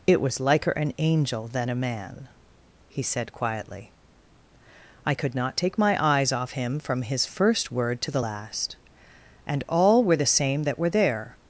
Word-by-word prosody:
It 180 -1 +6
was 135 -2 -1
liker 140 +3 +3
an 150 -1 -2
angel 145 -8 0
than 120 +1 -3
a 125 - -2
man," 125 0 -6 0.6
he - - -6
said - - -3
quietly." 110 -3 -7 1.1
I 145 - +1
could 135 -1 -4
not 130 +1 -3
take 180 +3 0
my 205 -2 +4
eyes 140 -3 +4
off 125 -1 -3
him 130 +2 -4
from 130 -3 -3
his 125 +1 0
first 205 - +1
word 120 0 -2
to 155 - -3
the 135 -3 0
last. 110 -3 -4 0.7
And 140 -3 -3
all 200 +9 +5
were 170 -5 +4
the 145 -2 -1
same 135 +5 +3
that 145 -1 -2
were 170 +1 +1
there." 145 - 0
135 Hz, 175 wpm, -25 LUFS, 120-155 Hz, 1.1 s, It